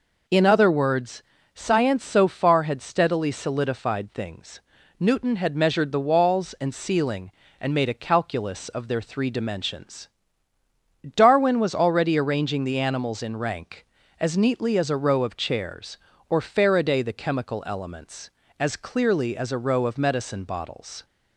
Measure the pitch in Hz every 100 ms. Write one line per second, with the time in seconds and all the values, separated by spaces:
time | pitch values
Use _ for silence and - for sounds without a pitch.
0 | _ _ _ 185 190 208 202 147 135 131
1 | 123 - _ _ _ - - 226 254 269
2 | - 208 190 - 180 165 156 135 - -
3 | 170 165 156 - 151 139 139 127 123 104
4 | 104 - 90 - - - _ _ _ _
5 | 180 262 247 214 175 147 160 160 147 143
6 | 139 160 175 185 180 - 139 - - 180
7 | 139 98 92 _ _ _ 135 147 127 120
8 | - 175 - 127 104 92 - 123 117 120
9 | - - 131 120 113 101 - - - -
10 | - _ _ _ _ _ _ _ _ _
11 | 143 - 220 277 269 247 208 - 175 170
12 | 165 156 143 147 147 143 131 131 135 131
13 | 123 110 113 110 117 90 85 - _ _
14 | _ _ 165 175 226 240 226 208 151 139
15 | 143 135 120 - - 117 90 87 - -
16 | _ _ _ 165 - - 202 185 156 135
17 | 117 - - 135 - 110 - 98 92 82
18 | 76 - - _ _ _ 147 - - 254
19 | 240 180 120 113 123 127 123 127 120 127
20 | 139 127 - 101 92 90 80 - - -
21 | _ _ _